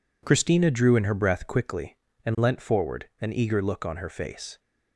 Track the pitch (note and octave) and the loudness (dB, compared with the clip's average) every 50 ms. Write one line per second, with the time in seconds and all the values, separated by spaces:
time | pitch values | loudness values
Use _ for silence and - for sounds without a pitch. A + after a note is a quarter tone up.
0 | _ _ _ _ _ - D3 - - - E3+ E3+ F3 E3 B2+ A#2 B2 B2 A#2+ A#2 | _ _ _ _ _ 2 2 4 4 2 2 4 4 2 2 4 4 6 6 4
1 | G2+ G2+ G#2+ F#2+ G#2 F#2+ F2+ - - - - B2 A#2+ - - E2+ C#2+ - _ _ | 2 0 0 0 2 0 0 0 -4 -4 -4 -4 -4 -2 -8 -8 -8 -8 _ _
2 | _ _ _ _ _ A2+ A2+ A2+ A#2 A#2+ C3+ - - - A#2 G2+ E2+ C#2 B1 B1 | _ _ _ _ _ -4 0 2 2 0 0 -2 -2 0 0 0 0 -2 -6 -10
3 | - _ _ _ A2+ G#2+ - A#2+ A#2+ G#2+ A2 G#2 G2 G2 F#2+ - - F2+ D#2+ F#2 | -12 _ _ _ -8 -6 -2 -2 -2 0 0 0 0 -2 -4 -4 -6 -8 -8 -8
4 | F#2+ E2 - - E2+ - - - - - - _ _ _ _ _ _ _ _ | -10 -12 -8 -8 -10 -10 -10 -14 -16 -16 -16 _ _ _ _ _ _ _ _